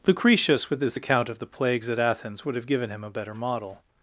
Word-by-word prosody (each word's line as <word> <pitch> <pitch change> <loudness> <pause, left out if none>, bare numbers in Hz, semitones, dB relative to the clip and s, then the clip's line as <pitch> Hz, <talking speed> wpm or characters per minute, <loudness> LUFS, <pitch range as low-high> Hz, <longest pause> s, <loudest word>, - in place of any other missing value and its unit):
Lucretius 190 - +5
with 145 -1 -2
his 130 -4 0
account 120 -3 +1
of 115 - -9
the - - -8
plagues 125 -3 -1
at 120 0 -2
Athens 110 -4 -1
would 140 - -3
have 120 -1 -6
given 125 -5 0
him 105 +1 -11
a 105 - -11
better 105 +1 -8
model. 115 -4 -6
120 Hz, 240 wpm, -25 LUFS, 110-135 Hz, -, Lucretius